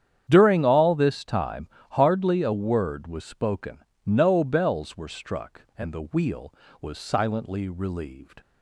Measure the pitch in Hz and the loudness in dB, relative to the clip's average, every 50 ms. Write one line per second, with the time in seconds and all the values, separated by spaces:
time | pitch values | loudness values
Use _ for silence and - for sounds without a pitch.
0 | _ _ _ _ _ - 139 185 208 214 196 170 147 123 127 151 160 170 170 147 | _ _ _ _ _ 6 8 8 8 8 6 4 4 4 6 6 6 4 4 2
1 | 143 143 139 - - - - 98 76 60 55 64 80 _ _ - _ _ - - | 2 0 0 -2 -10 -4 -4 -4 -4 -4 -8 -12 -14 _ _ -20 _ _ 0 2
2 | 135 156 185 190 190 185 175 180 160 117 107 104 101 110 120 113 98 80 71 73 | 2 2 2 0 0 0 0 0 0 -2 -2 -2 -2 0 0 0 0 -2 -6 -8
3 | 80 80 82 80 - - - _ 117 107 101 - - - - - _ _ _ _ | -10 -10 -10 -10 -10 -12 -8 _ -4 -4 -4 -4 -8 -14 -14 -16 _ _ _ _
4 | _ 98 104 120 160 185 190 170 156 131 135 160 185 165 101 78 78 - - - | _ 0 2 4 4 4 4 2 0 0 0 0 0 0 -2 -4 -8 -12 -12 -14
5 | 80 73 - - - - 98 73 55 - _ - _ _ _ - 104 82 80 82 | -14 -12 -14 -16 -10 -8 -8 -8 -8 -12 _ -20 _ _ _ -10 -10 -8 -8 -10
6 | 78 76 - 165 170 127 73 60 - 71 _ _ _ - - _ - - 73 - | -10 -4 -2 -2 -2 -2 -4 -6 -12 -18 _ _ _ -20 -18 _ -12 -12 -10 -12
7 | - - - 101 110 113 107 113 - - 95 101 98 95 87 87 95 95 87 87 | -6 -4 -2 0 0 0 -2 -4 -6 -6 -6 -6 -6 -6 -6 -6 -6 -6 -4 -6
8 | 80 69 65 67 69 _ - - _ _ _ _ | -8 -10 -12 -18 -20 _ -20 -20 _ _ _ _